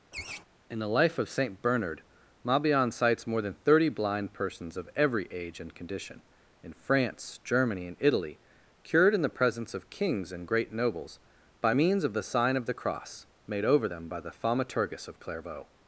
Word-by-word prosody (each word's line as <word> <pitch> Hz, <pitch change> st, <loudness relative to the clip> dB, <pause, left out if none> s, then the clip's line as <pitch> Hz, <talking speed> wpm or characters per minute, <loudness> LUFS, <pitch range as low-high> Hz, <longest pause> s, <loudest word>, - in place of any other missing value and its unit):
In 115 Hz, -1 st, -7 dB
the 110 Hz, -, -3 dB
life 155 Hz, +9 st, +4 dB
of -, -, -1 dB
Saint 125 Hz, -8 st, -2 dB
Bernard, 120 Hz, -10 st, 0 dB, 0.4 s
Mabillon 135 Hz, -1 st, +3 dB
cites 120 Hz, 0 st, +1 dB
more 115 Hz, 0 st, 0 dB
than 100 Hz, -3 st, -6 dB
thirty 155 Hz, +1 st, +6 dB
blind 105 Hz, -5 st, -2 dB
persons 90 Hz, -4 st, -6 dB
of 90 Hz, -, -8 dB
every 125 Hz, -10 st, +2 dB
age 85 Hz, -2 st, -9 dB
and 80 Hz, -, -12 dB
condition, 90 Hz, +2 st, -10 dB, 0.4 s
in -, -, -13 dB
France, 135 Hz, -5 st, -1 dB
Germany, 120 Hz, -7 st, +1 dB
and 90 Hz, 0 st, -11 dB
Italy, 140 Hz, -, +2 dB, 0.5 s
cured 180 Hz, +6 st, +6 dB
in 200 Hz, -6 st, +2 dB
the 135 Hz, -, +2 dB
presence 115 Hz, -2 st, 0 dB
of -, -, -8 dB
kings 105 Hz, -, -2 dB
and 90 Hz, -1 st, -10 dB
great 115 Hz, +3 st, 0 dB
nobles, 115 Hz, +1 st, -3 dB, 0.4 s
by 115 Hz, -1 st, +3 dB
means 175 Hz, +10 st, +3 dB
of -, -, 0 dB
the 110 Hz, -, -2 dB
Sign 125 Hz, +2 st, +2 dB
of 125 Hz, -, -2 dB
the -, -, -1 dB
Cross, -, -, -6 dB, 0.2 s
made 105 Hz, 0 st, -3 dB
over 150 Hz, -, +4 dB
them 85 Hz, -1 st, -9 dB
by -, -, -6 dB
the -, -, -10 dB
Thaumaturgus 125 Hz, +3 st, -2 dB
of -, -, -15 dB
Clairvaux. -, -, -9 dB
115 Hz, 180 wpm, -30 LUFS, 100-135 Hz, 0.5 s, thirty